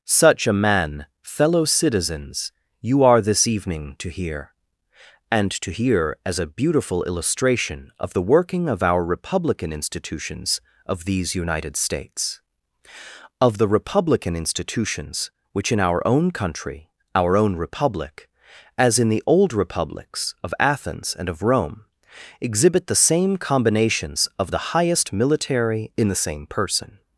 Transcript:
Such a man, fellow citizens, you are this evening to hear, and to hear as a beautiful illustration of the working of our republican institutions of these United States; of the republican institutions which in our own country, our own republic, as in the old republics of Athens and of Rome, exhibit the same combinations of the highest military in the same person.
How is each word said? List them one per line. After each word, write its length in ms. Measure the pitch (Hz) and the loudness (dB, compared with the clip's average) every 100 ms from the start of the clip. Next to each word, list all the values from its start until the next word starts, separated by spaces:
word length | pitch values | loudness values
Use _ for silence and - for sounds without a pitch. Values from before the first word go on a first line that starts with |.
Such 420 | - - 160 - 120 | 2 4 4 4 0
a 60 | |
man, 520 | 101 104 98 78 73 71 _ | 2 2 2 0 -6 -14 _
fellow 420 | - - 151 170 | -18 0 2 2
citizens, 880 | 151 - 151 107 82 78 69 62 - _ _ _ | 2 0 2 0 -2 -8 -10 -10 -12 _ _ _
you 220 | 113 139 | -2 6
are 180 | 131 120 | 8 8
this 260 | 101 104 117 | 6 2 2
evening 480 | 107 95 78 73 69 | 0 -4 -6 -8 -12
to 100 | 90 | -12
hear, 420 | 87 87 76 69 _ _ _ _ _ - _ _ | -8 -8 -8 -12 _ _ _ _ _ -20 _ _
and 200 | 113 98 | 0 0
to 200 | - - | -2 -8
hear 460 | 90 127 98 78 - | -2 2 2 0 -4
as 160 | 95 87 | -6 -4
a 80 | 80 | -6
beautiful 560 | - 151 151 - 90 | -2 2 2 0 -4
illustration 880 | - 87 - - 131 120 - 71 65 _ | -2 -4 -4 0 0 0 -2 -8 -14 _
of 140 | 90 | -4
the 80 | 101 | -2
working 480 | 90 156 180 180 170 | 4 4 4 -4 -2
of 120 | 101 | 0
our 220 | 90 90 | 2 2
republican 680 | 87 87 - 190 165 - 85 | 0 -4 -2 -2 0 -2 -4
institutions 880 | 76 - 85 - 80 - 80 - - _ _ - | -6 -8 -8 -8 -8 -8 -8 -4 -6 _ _ -8
of 180 | 92 | -6
these 320 | 87 95 85 92 | -2 -2 -2 -4
United 400 | 85 80 73 - | -2 -4 -4 -6
States; 640 | - 80 - - - - _ _ _ _ _ - - - - _ | -4 -6 -8 -8 -8 -8 _ _ _ _ _ -20 -20 -20 -20 _
of 160 | 123 104 | 2 4
the 100 | 107 | 2
republican 720 | 104 - 202 170 117 - 85 | 2 2 0 2 2 0 -4
institutions 920 | 80 - - - 107 - 73 76 - _ _ | -4 -6 -4 -4 -2 -4 -8 -10 -10 _ _
which 180 | - - | -4 0
in 100 | 110 | 2
our 260 | 92 85 98 | 2 2 2
own 240 | 131 180 | 2 2
country, 580 | - 92 76 71 71 _ _ _ | 0 -4 -4 -10 -12 _ _ _
our 220 | 95 87 98 | 0 4 4
own 220 | 107 85 | 4 0
republic, 720 | 85 - 143 95 71 - - _ _ - - - | -6 -2 -2 -2 -8 -12 -20 _ _ -20 -12 2
as 200 | 127 113 | 2 4
in 120 | 113 | 2
the 120 | 110 - | 2 4
old 260 | 165 196 | 4 4
republics 840 | 110 90 - 78 50 - - - - | 2 -2 -2 -4 -8 -14 -8 -8 -8
of 120 | 90 - | -8 0
Athens 560 | 135 147 87 80 - - | 0 0 -6 -8 -10 -6
and 120 | 87 | -6
of 140 | 80 | -2
Rome, 420 | 104 131 78 - _ _ _ - - - | 2 2 0 -8 _ _ _ -20 -20 -8
exhibit 480 | 123 107 170 175 - | -6 2 2 2 0
the 80 | 101 | 2
same 400 | - 165 190 196 | 4 2 2 -2
combinations 960 | - 135 110 107 113 - 76 73 - - | 0 2 4 4 2 0 -6 -4 -4 -2
of 100 | 92 | -4
the 220 | 85 - | -4 -2
highest 400 | 165 175 170 - | -2 0 0 -2
military 800 | 101 131 151 - 127 113 110 110 - | 0 0 0 0 -2 0 -2 -6 0
in 100 | 107 | 0
the 140 | 90 | 0
same 240 | - 73 73 | -4 -6 -8
person. 520 | - 92 - - 104 _ | -4 -2 -4 -6 -20 _